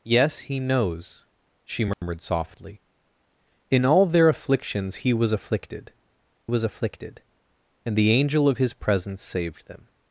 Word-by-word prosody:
"Yes, 125 +6 +3
He 135 -1 -6
knows," 120 -11 -2 0.4
she 115 - -3
murmured 85 -4 -5
softly. 85 -2 -6 0.9
"In 130 -1 +4
all 170 +9 +6
their 165 -2 +5
afflictions 105 -10 -2
He 125 -2 0
was 115 -1 +1
afflicted 110 - -5 0.5
was 115 -1 -1
afflicted; 110 - -6 0.6
and 110 -3 -3
the 105 0 +5
angel 145 +4 +4
of 130 - +1
His 125 -2 +1
presence 100 -2 -2
saved 85 -3 -4
them." - - -19
115 Hz, 135 wpm, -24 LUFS, 100-135 Hz, 0.9 s, all